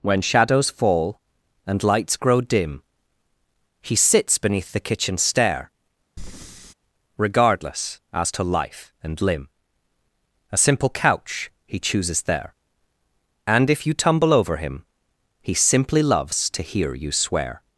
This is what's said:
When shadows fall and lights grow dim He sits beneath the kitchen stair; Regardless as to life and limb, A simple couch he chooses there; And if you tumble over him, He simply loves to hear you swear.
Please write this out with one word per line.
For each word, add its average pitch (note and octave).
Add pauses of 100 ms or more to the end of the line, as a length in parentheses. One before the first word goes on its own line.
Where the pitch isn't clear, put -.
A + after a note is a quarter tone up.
When G2
shadows C3
fall F2+ (460)
and G2
lights G#2
grow B2+
dim F2 (1000)
He A#2
sits -
beneath G2+
the G#2
kitchen -
stair; F#2+ (1500)
Regardless G#2 (140)
as E2+
to F#2+
life E2+ (100)
and D#2+
limb, E2 (1040)
A G#2
simple C#3
couch - (140)
he F#2+
chooses F2
there; - (920)
And A#2+
if D3
you D#3
tumble D#3+
over F2
him, D2 (560)
He F#2+
simply C3+
loves G2
to -
hear D#2
you D2
swear. C2+ (160)